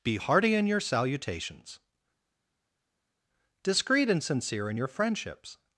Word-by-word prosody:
Be 115 -3 -1
Hearty 190 - +3
in 210 -1 +2
your 205 0 +2
salutations, 130 - -4 1.8
discreet 260 +7 +3
and 170 -7 +2
sincere 120 -7 -3
in 110 - -5
your 130 +3 -3
friendships. 210 +9 -5
150 Hz, 115 wpm, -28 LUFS, -, 1.8 s, Hearty